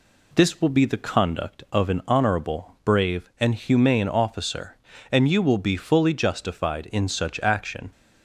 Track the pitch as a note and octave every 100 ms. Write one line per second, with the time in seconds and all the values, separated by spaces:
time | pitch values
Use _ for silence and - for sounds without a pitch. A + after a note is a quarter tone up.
0 | _ _ _ - F3 - D#3+ C3+ C3+ G#2+
1 | - - F2+ E2 E2 - - G#2+ F#2+ F#2
2 | - C3 B2 F2+ D#2+ D#2 - _ - G#2
3 | F#2+ F2 - _ A#2 A2+ - B2+ C3 A#2+
4 | G2 A2+ A2+ - - - - _ _ -
5 | - C3 C3+ G3 E3+ A2+ G2+ F#2+ - D#3+
6 | D#3+ D3 A2 - F#2+ - E2+ D#2 - G#2+
7 | G2 - E2 - G#2+ G#2 - - - _
8 | _ _